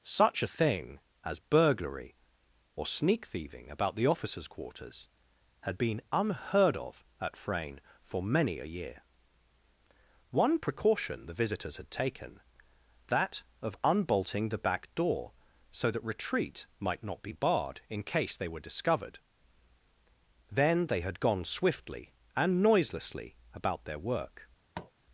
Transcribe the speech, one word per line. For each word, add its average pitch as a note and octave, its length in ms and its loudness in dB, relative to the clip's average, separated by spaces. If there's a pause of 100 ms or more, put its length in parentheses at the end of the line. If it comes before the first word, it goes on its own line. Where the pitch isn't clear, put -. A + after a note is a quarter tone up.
Such - 380 4
a F#3+ 60 0
thing D#2+ 520 0 (240)
as D#2+ 160 -4
burglary F2+ 760 2 (600)
or D2+ 120 -4
sneak G#3+ 400 0
thieving C2+ 420 -10
about F#2+ 260 0
the A2 120 4
officers' A2 400 0
quarters - 600 -12 (540)
had F#2 180 -4
been A2+ 240 -2 (120)
unheard F#3+ 640 2
of - 280 -10 (140)
at - 160 -4
Frayne D#2 460 -4 (240)
for F#2 180 -4
many G#2+ 360 0
a B1+ 60 -8
year. D#2+ 380 -10 (1300)
One A#3+ 260 4
precaution D3 680 0
the E2 60 -8
visitors G2 460 -2
had - 120 -14
taken, - 520 -4 (680)
that F#3+ 360 -2 (200)
of G#2+ 200 -6
unbolting A2+ 680 2
the G#2+ 100 -2
back - 360 -2
door, D#3 380 0 (380)
so - 200 0
that A2+ 220 -4
retreat - 540 -4 (120)
might F#2 240 -2
not G2+ 200 -8
be G#2+ 100 -8
barred G2+ 560 0
in G#2 140 -4
case - 340 -2
they F2 120 -4
were E2 120 -8
discovered. - 580 -2 (1300)
Then D#3+ 360 4
they F#2 140 0
had F2+ 180 -4
gone G2+ 240 2
swiftly - 680 -2 (220)
and F3+ 260 2
noiselessly D3+ 720 2 (200)
about F2 300 -2
their D2+ 140 -6
work. F#2 480 -4 (680)